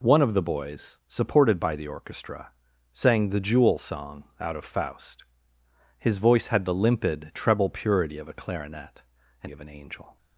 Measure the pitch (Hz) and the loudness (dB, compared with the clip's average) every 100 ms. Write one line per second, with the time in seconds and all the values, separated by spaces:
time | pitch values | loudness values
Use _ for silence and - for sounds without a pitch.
0 | 113 156 127 98 85 73 71 76 - - | 6 6 6 2 0 -4 -6 -10 -16 -20
1 | _ - 113 147 127 90 85 76 76 71 | _ -4 2 4 6 4 0 -4 -8 -10
2 | - - - 73 - _ _ _ _ - | -12 -16 -14 -14 -16 _ _ _ _ 0
3 | 131 113 101 101 98 123 117 82 - 76 | 2 4 2 0 2 4 4 4 -4 -8
4 | 71 73 - _ 85 78 - 98 71 - | -8 -14 -20 _ -8 -8 -6 -4 -4 -10
5 | - - _ _ _ _ _ _ _ _ | -18 -20 _ _ _ _ _ _ _ _
6 | 123 98 110 120 - 110 90 90 110 120 | -2 2 4 4 2 -2 0 2 2 2
7 | - 76 78 - - 104 98 - 107 98 | 0 -4 -10 -2 0 2 0 -2 0 0
8 | 80 76 76 - - 87 73 76 71 - | 0 -6 -12 -12 -8 -8 -8 -12 -16 -20
9 | _ _ _ _ - 73 76 73 71 - | _ _ _ _ -16 -14 -16 -16 -16 -16
10 | - _ _ | -18 _ _